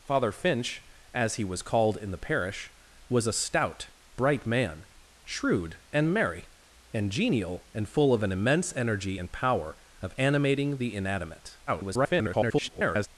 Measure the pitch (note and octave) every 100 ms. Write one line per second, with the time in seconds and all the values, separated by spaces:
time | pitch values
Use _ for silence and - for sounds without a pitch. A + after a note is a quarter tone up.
0 | - C#3 A#2 - F3+ B2+ A#2+ - - -
1 | - B2+ A2+ - G2 F2+ - A#2+ A2 G#2
2 | G#2 F2+ - D3+ F#2 - - - - -
3 | - B2 A2+ - - E3 A2+ - - -
4 | - - C3 C3+ A2+ A#2+ G#2+ D#2 - -
5 | - - - - C#4 C3 E2 - - D3
6 | D#3 G3+ A#2 E2+ - - - - - A2+
7 | G2+ G#2+ A#3+ C3+ F2 F2+ - A2+ G#2 -
8 | C#3+ A#2 G#2 F#2 A2+ D#3 F3+ C3+ A#2 G#2
9 | F#2+ F#2 F2 - B2+ A2 D#2 - - -
10 | F#2+ - C3+ C#3+ C#3 C#3 C#3+ C#3 A#2+ G2+
11 | F#2+ G2 E2 D#2+ - - - F2+ F#2+ G2+
12 | C#3 F3 A2 G2+ A2 D3 - - F#3 F#2+
13 | G2